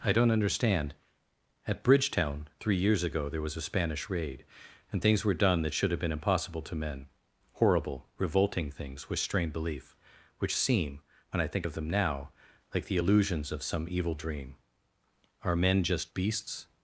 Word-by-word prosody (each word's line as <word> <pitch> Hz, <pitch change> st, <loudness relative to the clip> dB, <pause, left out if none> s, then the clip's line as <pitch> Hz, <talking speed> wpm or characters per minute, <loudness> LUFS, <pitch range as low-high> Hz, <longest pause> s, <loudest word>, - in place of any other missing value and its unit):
"I 100 Hz, -, +4 dB
don't 120 Hz, +2 st, +5 dB
understand. 100 Hz, -, +2 dB, 0.7 s
At -, -, -3 dB
Bridgetown 125 Hz, -, +4 dB
three 105 Hz, -2 st, +1 dB
years 95 Hz, 0 st, +3 dB
ago 80 Hz, -4 st, -2 dB
there 80 Hz, +2 st, -4 dB
was 75 Hz, 0 st, -4 dB
a 80 Hz, -, -5 dB
Spanish 80 Hz, -1 st, -2 dB
raid, 80 Hz, -8 st, -4 dB, 0.5 s
and -, -, -2 dB
things 110 Hz, -1 st, +4 dB
were 100 Hz, -, +4 dB
done 90 Hz, -2 st, +4 dB
that 80 Hz, -1 st, -2 dB
should 100 Hz, +3 st, +1 dB
have 85 Hz, -, 0 dB
been 85 Hz, -3 st, -1 dB
impossible 85 Hz, +1 st, 0 dB
to 80 Hz, -, -9 dB
men, 75 Hz, -3 st, -5 dB, 0.5 s
horrible, -, -, +2 dB
revolting 95 Hz, -3 st, +1 dB
things 70 Hz, -2 st, -10 dB
with -, -, -1 dB
strained 85 Hz, -5 st, 0 dB
belief, 80 Hz, -3 st, -6 dB, 0.4 s
which -, -, 0 dB
seem, 80 Hz, -, +2 dB, 0.3 s
when -, -, +1 dB
I -, -, -1 dB
think -, -, -2 dB
of -, -, -3 dB
them 80 Hz, -1 st, -5 dB
now, 75 Hz, -8 st, 0 dB, 0.4 s
like -, -, -1 dB
the 90 Hz, -, 0 dB
illusions 90 Hz, -4 st, +3 dB
of -, -, -5 dB
some 80 Hz, -1 st, -2 dB
evil 90 Hz, -2 st, -1 dB
dream. 75 Hz, -3 st, -7 dB, 0.9 s
Are 85 Hz, -, +1 dB
men 95 Hz, +1 st, +4 dB
just -, -, -1 dB
beasts?" 110 Hz, +4 st, -2 dB
85 Hz, 175 wpm, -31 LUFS, 75-100 Hz, 0.9 s, don't